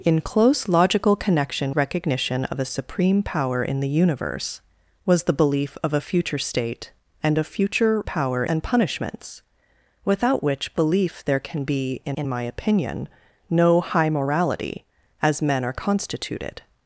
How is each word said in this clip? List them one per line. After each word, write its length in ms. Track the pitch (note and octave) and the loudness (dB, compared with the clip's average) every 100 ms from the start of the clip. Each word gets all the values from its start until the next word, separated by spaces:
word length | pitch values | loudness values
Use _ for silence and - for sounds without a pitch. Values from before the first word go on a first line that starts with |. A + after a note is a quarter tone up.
In 180 | E3+ D#3+ | 2 2
close 460 | - G#3+ A#3 D4 - | 2 4 4 4 2
logical 480 | E3+ F#3 G3+ G#3 | 4 4 4 2
connection 600 | G3+ - D#3+ C#3 - C3+ | 2 2 2 0 -4 -2
recognition 680 | C#3+ C#3 F3+ D#3+ B2+ - B2+ | 0 -2 -2 -2 -2 -2 -2
of 140 | C3 C3+ | -2 -4
a 60 | |
supreme 560 | C3 - - - F3+ G3+ | -4 -6 -8 0 2 2
power 420 | G#3 E3 C3 B2 | 0 -2 -2 -2
in 160 | - C3+ | -2 -2
the 100 | C#3 | 0
universe 720 | D3 F3+ C3+ D2 B1 - - _ _ _ _ | 4 4 2 -4 -6 -8 -12 _ _ _ _
was 200 | - F3 | 2 2
the 120 | - C#3 | 4 2
belief 400 | D3 C#3 C#3+ - | 2 2 -2 -4
of 100 | D#3 | -2
a 80 | D3 | -2
future 380 | - F3 - C#3 | 0 -2 -2 -6
state 540 | - - A#2 A2+ - _ _ _ | -4 -4 -4 -8 -14 _ _ _
and 140 | D#3 D3+ | 0 0
of 80 | |
future 560 | D#3 - G3 - A3+ A3 | -2 -4 -2 0 0 0
power 420 | - D#3+ C3+ B2+ | -2 -4 -2 0
and 200 | B2 D#3+ | 0 -2
punishments, 800 | - B3 F3 - G#2 - - - _ _ _ _ _ _ - | 0 2 2 -2 -8 -8 -16 -18 _ _ _ _ _ _ -2
without 360 | G3 B3 C#4 | 0 2 0
which 320 | C#3+ C#3 - - | 0 -2 -4 -2
belief 500 | D#3 F#3+ F3+ - - | 0 2 0 -4 -2
there 160 | C3+ | -2
can 240 | - D#3 C3+ | -2 -6 -2
be, 340 | C#3 C3 C3 - | -2 -2 -6 -6
in 120 | C#3 | -6
in 120 | C#3 | -4
my 180 | B2 | -4
opinion, 640 | A#2+ - - G#3 C3 D2+ D#3 _ _ _ _ | -6 -4 0 2 0 -6 -10 _ _ _ _
no 320 | E3+ E3+ E3+ | 4 6 4
high 260 | - F3 D#3 | 2 0 2
morality, 800 | D3+ C3+ D3 E3+ A2 C#2+ - _ _ _ _ | 0 0 0 0 -2 -6 -10 _ _ _ _
as 220 | D3+ D3 | -2 0
men 220 | D3+ C3+ | 0 0
are 100 | B2 | -2
constituted. 880 | - - G3+ - - - - - - _ _ | -4 -2 -2 -2 -8 -8 -8 -8 -12 _ _